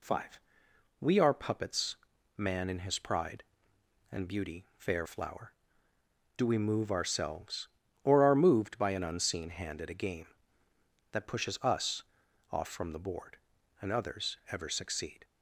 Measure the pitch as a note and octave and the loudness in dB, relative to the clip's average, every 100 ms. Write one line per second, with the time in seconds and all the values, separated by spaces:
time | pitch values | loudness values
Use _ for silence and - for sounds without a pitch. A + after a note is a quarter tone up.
0 | - F#2 - - _ _ _ _ _ _ | 0 -2 -2 -18 _ _ _ _ _ _
1 | C3+ G3 D3 C3+ - - - - - - | 2 6 6 4 -2 -4 -2 -4 -4 -8
2 | _ _ _ - G2+ F#2 F#2 F#2 F#2 - | _ _ _ -4 -2 0 -2 -4 -4 -6
3 | - F#2 D#2+ - - _ _ _ _ _ | 0 0 0 -10 -18 _ _ _ _ _
4 | _ G#2 F2+ G2+ F2 E2+ - _ - F2 | _ -6 -4 -4 -4 -8 -16 _ -2 0
5 | E2 - D#2 - - _ _ _ _ _ | -2 -6 -6 -6 -16 _ _ _ _ _
6 | _ _ _ - A#2+ A2+ G#2 G#2+ G#2+ F#2 | _ _ _ 0 2 4 2 0 2 0
7 | F2 - D#2 D#2 - - - _ _ _ | 0 -2 -4 -6 -10 -12 -12 _ _ _
8 | C#3 C#3+ C#3 C#3 F3+ A#2 G#2 - G2+ F#2+ | 6 8 8 8 8 6 2 0 0 0
9 | E2+ E2+ - F2 E2 F2 D#2+ D2+ D#2+ F2+ | -2 -2 -2 -2 -6 -8 -8 -8 -10 -6
10 | G2+ E2+ E2 _ _ _ _ _ _ _ | -6 -6 -14 _ _ _ _ _ _ _
11 | _ G#2+ - A#2 - G2 C3 G#2 - - | _ -6 -4 -4 -4 0 0 2 -2 -6
12 | - _ _ _ _ E2 - - E2+ D#2 | -12 _ _ _ _ -6 -6 -6 -6 -6
13 | F#2 F2 - - _ _ _ _ G2 A#2 | -6 -8 -10 -20 _ _ _ _ -4 -2
14 | F2+ G#2+ - - - F#2 D#2+ - F#2 - | -4 -8 -8 -10 -10 -8 -6 -6 -6 -8
15 | D#2+ - - _ | -8 -12 -20 _